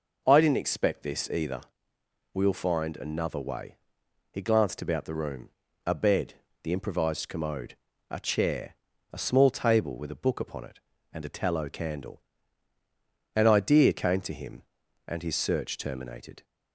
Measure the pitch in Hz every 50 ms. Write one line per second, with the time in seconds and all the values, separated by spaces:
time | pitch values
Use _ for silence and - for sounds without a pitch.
0 | _ _ _ _ _ 131 139 151 160 156 135 107 - - - - - 85 78 -
1 | - 71 71 - - - - 85 78 67 65 64 - _ _ _ _ _ _ _
2 | _ _ _ _ _ _ _ 95 98 98 92 - - 92 85 80 78 80 80 -
3 | 65 76 78 80 82 78 - 73 67 67 64 55 50 50 - _ _ _ _ _
4 | _ _ _ _ _ _ _ 104 95 - 113 113 107 95 - - - 80 82 78
5 | - - 80 80 78 73 69 64 57 - _ _ _ _ _ _ _ 87 90 73
6 | - 104 101 90 69 - - _ _ _ _ _ - 80 87 95 - 101 85 87
7 | 80 80 80 - - - - 85 80 78 76 67 62 - - _ _ _ _ _
8 | _ _ - - - - - - 101 85 73 62 50 50 _ _ _ _ _ _
9 | _ _ - - - - - 131 139 135 - - - 117 113 113 87 73 62 60
10 | 73 71 73 - - - - - - - - 65 58 50 - - _ _ _ _
11 | _ _ - 80 73 73 - - - 92 85 80 76 73 - - 85 80 76 73
12 | 64 57 50 _ _ _ _ _ _ _ _ _ _ _ _ _ _ _ _ _
13 | _ _ _ _ _ _ _ 110 110 113 107 104 98 - 147 156 143 104 - -
14 | - 90 92 98 95 - 76 69 73 58 52 - - _ _ _ _ _ _ _
15 | _ - - 85 82 82 - - - - 90 78 65 - - - - 76 67 64
16 | 64 60 60 60 - - - - _ _ _ _ _ _